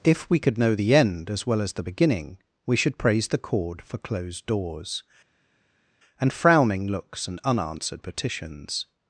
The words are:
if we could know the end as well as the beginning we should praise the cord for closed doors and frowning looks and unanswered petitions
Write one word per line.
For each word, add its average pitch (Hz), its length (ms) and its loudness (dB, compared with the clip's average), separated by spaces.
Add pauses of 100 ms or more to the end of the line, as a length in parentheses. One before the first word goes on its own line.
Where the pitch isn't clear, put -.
if - 280 2
we 170 80 4
could 117 180 2
know 113 160 4
the 104 220 4
end 95 340 4
as 104 160 -6
well 113 160 2
as 101 120 -4
the 92 100 -6
beginning 90 560 0 (280)
we 123 120 2
should - 200 0
praise 110 300 2
the - 100 -2
cord 87 440 -4
for - 160 -10
closed 90 480 -8
doors 87 580 -6 (1160)
and 131 100 2
frowning 120 560 4
looks - 400 -6
and 90 160 -8
unanswered 80 600 -4
petitions - 840 -8 (240)